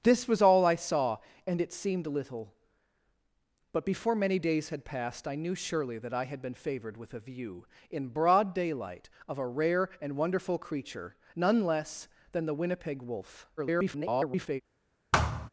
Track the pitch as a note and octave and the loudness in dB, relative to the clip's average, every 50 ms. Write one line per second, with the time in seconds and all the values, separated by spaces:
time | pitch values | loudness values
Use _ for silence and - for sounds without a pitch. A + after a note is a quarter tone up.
0 | - A#3 B3 A#3+ - - A3+ F#3+ G#3 F#3+ F#3 F#3 F#3 E3+ E3+ E3 - - F3 D3 | 8 6 6 6 4 0 4 6 8 8 8 8 8 6 4 2 0 0 0 2
1 | C3 A#2+ A2 - - - - - _ - F3 E3+ E3+ D#3+ - - - G3 F#3 F3+ | 2 2 0 -4 -8 -20 -20 -10 _ -2 0 0 0 -2 -4 -6 -4 -2 -2 -2
2 | D#3+ D#3 C#3+ D3 C3+ - C3 A2+ A2 G2+ _ _ _ _ _ _ _ _ _ _ | -2 -2 -2 -4 -4 -4 -8 -10 -10 -12 _ _ _ _ _ _ _ _ _ _
3 | _ _ _ _ _ _ _ _ _ _ _ _ _ _ - E3 D#3+ F#3+ F#3+ - | _ _ _ _ _ _ _ _ _ _ _ _ _ _ -6 -4 -2 -2 -4 0
4 | - A#3 A#3 G#3+ G3 F#3+ F#3+ F#3 D3+ E3+ D#3+ D#3 D3+ - D#3+ C#3+ - - C#3+ B2+ | 0 0 2 2 2 2 0 0 2 2 0 0 -2 -4 -8 -10 -8 -8 -6 -4
5 | A#2+ A#2+ A#2+ - - D3+ C#3 D3 D#3+ F3 F#3+ F3+ - - F3 D#3 C#3+ B2 A#2 A2 | -4 -4 -6 -8 -8 -6 -6 -4 -4 -4 -4 -4 -4 -4 -2 -2 -2 -4 -6 -8
6 | A2+ A#2+ B2 B2 C3 B2+ D3 C3+ B2+ B2+ B2 - - D#3+ C#3 B2 A2 A2+ G#2 A2+ | -6 -4 -4 -4 -4 -4 -8 -8 -8 -8 -10 -6 -6 -6 -6 -4 -6 -10 -10 -10
7 | A#2 - - A#2 G#2+ C3 B2+ B2 B2 G#2+ F2+ F2 F2 _ _ - - _ - D3 | -14 -12 -12 -12 -12 -12 -12 -10 -8 -8 -10 -12 -16 _ _ -20 -16 _ -6 -6
8 | C#3 B2 A2+ D#3 D#3+ E3+ F3+ G3 G#3+ G3 F3 F#3 F3 E3+ D3+ B2 G#2 F#2 F2+ - | -6 -4 -2 2 4 6 6 6 4 2 -2 -2 -2 -2 -2 -4 -4 -8 -8 -12
9 | - - _ - - - C#3 C#3 C3 B2 A#2+ C#3+ D#3 E3+ F3 F3+ F#3+ F#3 - - | -16 -20 _ -20 -10 -8 -6 -4 -4 -4 0 2 2 4 4 2 0 -2 -4 -10
10 | D3+ C#3+ C#3 C#3 D#3 F3 F#3 F3+ - - F3 E3 - - D#3 C#3 - - - A2 | -8 -6 -2 0 0 0 0 -2 0 -2 -4 -4 -2 -6 -6 -6 -6 -8 -10 -10
11 | F2 F2+ - _ _ - - E3 F3 F#3+ A3+ A#3 G3+ E3+ D#3+ D#3 D3 - - - | -10 -12 -14 _ _ -12 -4 2 2 4 4 4 4 2 0 0 -2 -6 -12 -14
12 | - - _ _ _ _ - E3+ D#3+ D#3 D3 D3 E3+ F3 F3+ F3+ - D#3+ D3 C3+ | -16 -18 _ _ _ _ -4 -2 -2 -2 -2 -2 0 -2 -2 -4 -4 -6 -6 -6
13 | B2 A#2+ A#2+ G2+ F#2 - - - - _ _ - D3 C3 E3+ F3 G3 F#3 - C#3+ | -6 -6 -6 -6 -8 -12 -20 -20 -20 _ _ -4 -2 0 2 2 2 2 0 -2
14 | D3+ G3+ - B2+ D#3 C#3+ B2+ - - - C#3+ C3 _ _ _ _ _ _ _ _ | -2 0 2 2 2 2 0 -2 -2 -2 -6 -6 _ _ _ _ _ _ _ _
15 | _ _ - - - - - - - - | _ _ 2 2 2 2 -2 -6 -10 -10